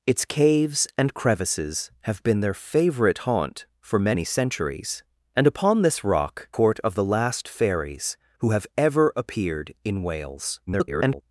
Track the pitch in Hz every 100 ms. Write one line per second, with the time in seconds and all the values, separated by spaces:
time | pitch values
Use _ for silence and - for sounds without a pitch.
0 | - 123 - - 151 151 151 147 - -
1 | 139 - 127 104 92 - 76 78 - _
2 | - 104 117 104 101 95 - 156 175 131
3 | 107 85 - 113 71 - - _ - 107
4 | 101 113 - - 127 - 73 67 107 -
5 | _ _ _ - 143 - 196 226 175 -
6 | 98 82 73 - - - 110 110 110 101
7 | 98 107 120 - - - 110 90 73 69
8 | - - _ _ 117 107 - - 151 143
9 | 156 - 113 - 92 78 73 - 107 98
10 | 87 80 69 69 - - - 98 90 76
11 | 131 71 _